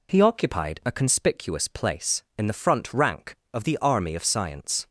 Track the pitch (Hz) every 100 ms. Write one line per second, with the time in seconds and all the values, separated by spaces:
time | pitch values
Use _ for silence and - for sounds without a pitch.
0 | _ 190 208 - - 87 78 80 123 -
1 | 131 - - - - 76 - - 107 76
2 | - - _ - 107 - - 135 - 123
3 | 143 85 - - _ 117 131 147 143 120
4 | 85 82 - 113 87 69 - - -